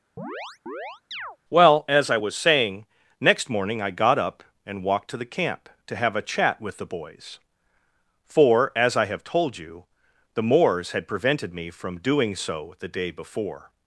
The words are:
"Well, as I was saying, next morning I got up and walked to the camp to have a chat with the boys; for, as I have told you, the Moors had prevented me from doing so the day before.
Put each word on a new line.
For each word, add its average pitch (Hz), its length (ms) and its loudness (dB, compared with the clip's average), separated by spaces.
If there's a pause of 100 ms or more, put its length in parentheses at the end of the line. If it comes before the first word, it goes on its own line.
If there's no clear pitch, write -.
(1500)
"Well, 151 380 6
as 139 220 2
I 117 80 2
was 104 180 -4
saying, 113 520 0 (340)
next - 280 2
morning 107 320 -2
I 98 120 -4
got 110 260 4
up 92 240 -4 (220)
and 101 180 -10
walked 98 280 -2
to 135 60 -10
the 120 100 -10
camp 151 420 -6 (180)
to - 80 -10
have 107 220 -2
a 107 60 -4
chat - 380 -2
with 104 200 -10
the 92 80 -10
boys; - 520 -14 (880)
for, 127 500 6
as 120 180 4
I 113 120 2
have 98 180 -8
told 165 320 -2
you, 82 280 -16 (500)
the 113 80 -2
Moors 113 500 4
had 95 140 -4
prevented 110 460 -2
me 85 160 -10
from 90 300 -10
doing 117 380 0
so 85 420 -8
the 98 80 -10
day 90 240 -6
before. 82 600 -10 (160)